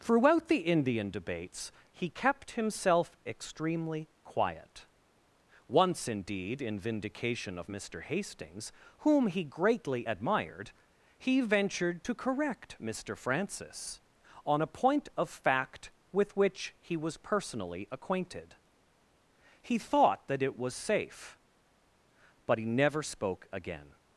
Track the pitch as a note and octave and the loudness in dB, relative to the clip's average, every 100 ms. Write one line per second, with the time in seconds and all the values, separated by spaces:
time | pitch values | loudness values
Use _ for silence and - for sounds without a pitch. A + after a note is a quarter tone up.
0 | - A#3 C#4 E4 - G3+ E3 E3 C3 A2+ | 4 6 8 6 4 0 4 4 4 0
1 | G2+ G2 F2+ F2 F2+ - - - _ - | -2 -4 -6 -6 -8 -12 -14 -14 _ -8
2 | F3 - B3+ C#4 - - A3 - F#3+ F3 | -8 0 0 0 -8 -4 -4 0 4 4
3 | E3 _ A#2+ A2 - - D#3+ E3 E3 D#3 | 2 _ -10 -10 -12 -6 -4 -2 -4 -6
4 | D#3 _ - - F#2+ D#2+ - - - _ | -10 _ -6 0 0 -2 -14 -20 -20 _
5 | _ _ _ _ _ - - C3+ F#3 E3+ | _ _ _ _ _ -20 2 4 4 2
6 | - G#2 F#2 G2 F2+ C3 A#2+ G#2 A2 A2 | -4 -4 -4 -6 -6 -6 -4 -4 -4 -4
7 | G2+ - A#2+ A#2 G#2 F2+ F2+ G2+ - E2+ | -6 -4 -4 -4 -6 -8 -8 -10 -10 -12
8 | - E3 G3+ - D#2 F#2 - - - _ | -6 -6 -6 -12 -14 -12 -14 -16 -20 _
9 | D4+ D4 A#3 E3+ D3+ D3+ G3 A#3+ D3+ B2 | 4 4 4 0 -6 0 2 2 0 -2
10 | A#2+ F#2+ C3 G3+ E2 D#2+ G#2+ - _ _ | -2 -2 0 0 -2 -8 -14 -16 _ _
11 | _ _ - C4 A#3 G3+ G3+ - F3 F3 | _ _ 0 2 4 2 2 0 -2 -2
12 | - A#3 B3+ C4 D4+ - - - A2 G#2+ | -6 -4 -2 0 -2 -4 -12 -10 -8 -8
13 | - G2 - C3+ G3 - D2+ - - - | -8 -6 0 0 -2 -8 -12 -12 -12 -14
14 | _ _ - - - D3 D#3 - B3+ D4 | _ _ -20 -10 0 0 0 2 4 4
15 | - - E3 - D3+ C3 C3 - - _ | -2 -4 -4 0 2 2 0 -12 -20 _
16 | _ F#3+ G3+ G3 G3 - - _ - E3 | _ 2 2 4 2 2 -12 _ -6 -4
17 | D#3 - - G#3 - A#2+ F2+ F2 G2+ C3 | -4 -6 -2 -2 -2 -6 -6 -6 -8 -12
18 | - F#3 F3+ F2 E2+ - _ _ _ _ | -4 -4 -2 -10 -16 -20 _ _ _ _
19 | _ _ _ _ - _ - A#3 - D4 | _ _ _ _ -20 _ -4 -4 2 6
20 | B3 G2 - C3+ C3+ - B2+ - - G3+ | 6 4 -2 0 0 0 -6 -4 0 0
21 | E2+ - - - _ _ _ _ _ _ | 0 -10 -18 -20 _ _ _ _ _ _
22 | _ _ - _ - A2+ A2+ A#2+ D3 D3+ | _ _ -20 _ -2 0 2 2 2 0
23 | - - G2+ F#2 - G2 F2+ D#2 C#2+ - | -6 -4 -4 -4 -8 -8 -8 -10 -14 -20
24 | _ | _